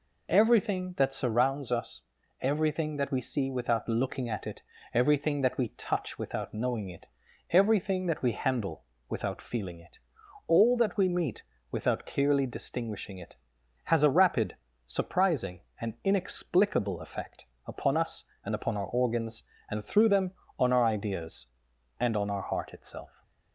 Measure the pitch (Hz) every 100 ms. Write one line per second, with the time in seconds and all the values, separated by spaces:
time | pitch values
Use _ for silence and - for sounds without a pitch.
0 | _ _ - 180 220 233 - 185 180 180
1 | 135 - 127 110 131 139 123 117 - -
2 | _ _ _ _ 131 151 156 151 151 147
3 | 143 131 - 147 135 127 120 113 - 113
4 | 131 - 120 107 110 - _ - - 117
5 | 131 147 156 147 127 - 120 - - 151
6 | - - 110 113 101 107 123 120 95 85
7 | - _ _ _ _ 175 202 220 - 185
8 | 180 165 127 - 135 127 98 78 _ _
9 | _ 107 104 95 - 117 95 85 85 -
10 | _ _ - - - 170 233 240 214 -
11 | 185 175 156 - - _ _ 113 131 113
12 | - - 143 143 131 110 - 127 117 104
13 | - 92 87 - _ _ _ _ - 160
14 | 147 143 185 - 98 - _ _ - -
15 | - - 190 147 90 90 _ _ 226 -
16 | 196 196 - - - 180 202 127 98 85
17 | 80 - - - - _ - - 135 147
18 | - - - _ - 110 - 104 101 123
19 | 123 117 113 - _ _ - 107 - 208
20 | 226 196 190 - _ - 123 127 117 107
21 | 101 92 82 - - _ _ _ _ _
22 | 120 107 104 101 - 92 - 90 - 73
23 | - _ _ _ _